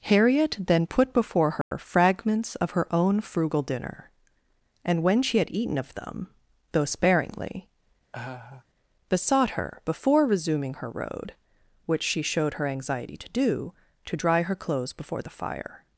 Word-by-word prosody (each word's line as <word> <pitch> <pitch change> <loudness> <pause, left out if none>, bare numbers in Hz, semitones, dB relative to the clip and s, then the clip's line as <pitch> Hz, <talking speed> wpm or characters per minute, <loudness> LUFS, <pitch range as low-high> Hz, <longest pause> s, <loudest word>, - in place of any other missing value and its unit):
Harriet 245 +9 +5
then 170 -3 +3
put 255 +6 +2
before 180 -10 +3
her - - -5
fragments 210 +5 +2
of 175 - -2
her 170 - 0
own 185 +5 +3
frugal 160 -7 -1
dinner, 130 -2 -7 0.7
and 175 -1 +1
when 190 +9 +4
she 255 -4 +3
had - - 0
eaten 210 -7 -2
of 130 0 -6
them, 210 -4 -9 0.4
though 155 -3 +2
sparingly, 180 +2 0 1.4
besought 235 +7 +3
her, - - -6
before 275 - +4
resuming 155 - 0
her 125 -4 -9
road - - -9 0.5
(which 160 -1 0
she 155 - 0
showed 150 -2 0
her 145 - -3
anxiety 135 -2 -5
to - - -15
do), 235 -7 -1 0.3
to - - -4
dry 170 +1 +3
her 190 +3 -3
clothes 135 -8 -4
before - - -8
the - - -10
fire. - - -9
175 Hz, 150 wpm, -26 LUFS, 155-215 Hz, 1.4 s, Harriet